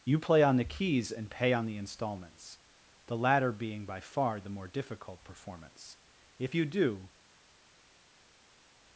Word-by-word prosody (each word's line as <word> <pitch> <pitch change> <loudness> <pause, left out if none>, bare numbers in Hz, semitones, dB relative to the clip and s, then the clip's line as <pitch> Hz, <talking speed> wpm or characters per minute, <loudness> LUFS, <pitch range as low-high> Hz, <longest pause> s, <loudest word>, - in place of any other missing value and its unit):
You 135 +4 +3
play 160 -1 +6
on 140 -3 +7
the 120 - +2
keys 135 - -1
and 110 -2 -8
pay 125 +2 +2
on 115 -2 0
the 110 -2 -6
installments 100 -5 -9 0.5
the 120 - -4
latter 130 +1 +4
being 105 -2 -8
by 95 -1 -9
far 115 +1 -2
the 100 0 -14
more 100 -2 -10
difficult 110 -7 -9
performance. - - -16 0.4
If 130 +5 -4
you 165 -1 +2
do 120 - 0
115 Hz, 145 wpm, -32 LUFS, 100-135 Hz, 0.5 s, on